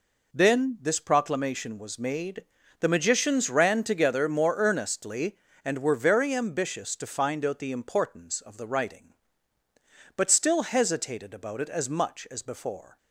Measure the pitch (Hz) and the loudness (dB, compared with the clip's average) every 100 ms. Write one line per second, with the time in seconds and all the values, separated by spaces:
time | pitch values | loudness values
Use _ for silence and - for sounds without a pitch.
0 | _ _ _ 135 196 247 262 220 135 156 | _ _ _ 4 6 6 2 -2 -4 -4
1 | - 147 147 139 135 127 120 107 104 - | 4 2 4 -2 -2 -4 -8 -10 -12 -6
2 | 123 147 175 190 _ _ _ _ 165 170 | -4 -4 -6 -12 _ _ _ _ 2 2
3 | 165 240 294 269 220 131 175 220 220 180 | 4 4 4 0 2 4 4 4 0 2
4 | 147 127 156 151 160 180 214 175 101 - | 2 2 0 2 2 2 2 2 -2 -8
5 | 107 113 175 _ _ _ 139 139 143 135 | -8 -4 -6 _ _ _ -6 -2 0 2
6 | 147 214 285 254 226 151 180 - 98 - | 4 4 2 -2 -2 -4 -4 -6 -10 -10
7 | - - 139 151 143 139 135 127 120 208 | -8 -2 -2 0 -2 -4 -6 -8 -2 -2
8 | 165 85 85 - - 107 113 135 110 92 | -2 -6 -10 -10 -10 -14 -4 -2 -2 -10
9 | _ _ _ _ _ _ _ _ _ - | _ _ _ _ _ _ _ _ _ -20
10 | - - 185 - 302 330 220 226 233 156 | -14 -4 2 2 4 2 2 0 2 0
11 | - 113 98 104 107 110 151 170 127 160 | -4 -8 -10 -10 -8 -6 -4 -4 -4 -2
12 | 160 - - 123 - 120 127 95 - _ | -2 -4 -14 -12 -10 -8 -8 -8 -14 _
13 | _ | _